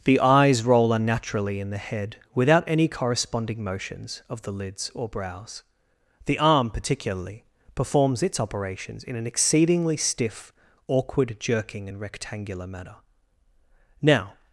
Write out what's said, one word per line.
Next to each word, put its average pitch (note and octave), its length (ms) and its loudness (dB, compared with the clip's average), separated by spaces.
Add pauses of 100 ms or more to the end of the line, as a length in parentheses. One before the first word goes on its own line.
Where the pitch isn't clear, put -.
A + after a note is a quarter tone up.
The C3 160 6
eyes C3+ 440 6
roll A#2 300 6
unnaturally A2 640 -2
in G2 100 -8
the G2+ 80 -6
head, G#2 380 -8 (180)
without D3+ 320 4
any D#3+ 220 2
corresponding A#2 760 -4
motions G2 680 -8
of A#2+ 120 -10
the G#2+ 100 -8
lids G2 440 -8
or A#2+ 120 -6
brows. F#2+ 540 -10 (640)
The C#3+ 140 -2
arm, D3 320 4
particularly, G2+ 760 -6 (300)
performs C3+ 480 2
its B2+ 160 -4
operations G#2+ 640 -8
in B2+ 120 -12
an A2+ 120 -8
exceedingly E3 720 2
stiff, - 560 -4 (340)
awkward, B2+ 500 0
jerking, G#2+ 520 -4
and G2 100 -12
rectangular G2+ 680 -10
manner. F#2 300 -14 (1040)
Now B2+ 340 2 (180)